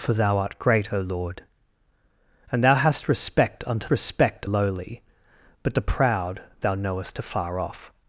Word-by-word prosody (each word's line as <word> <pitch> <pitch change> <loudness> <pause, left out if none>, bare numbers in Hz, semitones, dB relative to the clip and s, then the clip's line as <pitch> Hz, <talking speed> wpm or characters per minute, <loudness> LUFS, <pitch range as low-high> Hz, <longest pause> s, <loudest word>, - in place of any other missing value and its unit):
For 120 - 0
thou 100 -3 +2
art 100 0 -5
great, 110 -2 +2
O 100 - -1
Lord, 90 -1 -6 1.1
and 125 -1 0
thou 130 +1 +8
hast 145 +1 +3
respect - - +3
unto 110 -5 -3
respect - - +3
lowly, 100 +2 -3 0.6
but - - -2
the - - +1
proud 100 -9 -1 0.2
thou 95 -2 0
knowest 95 -1 -5
afar 90 +1 -4
off. 90 - -8
100 Hz, 150 wpm, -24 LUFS, 95-115 Hz, 1.1 s, thou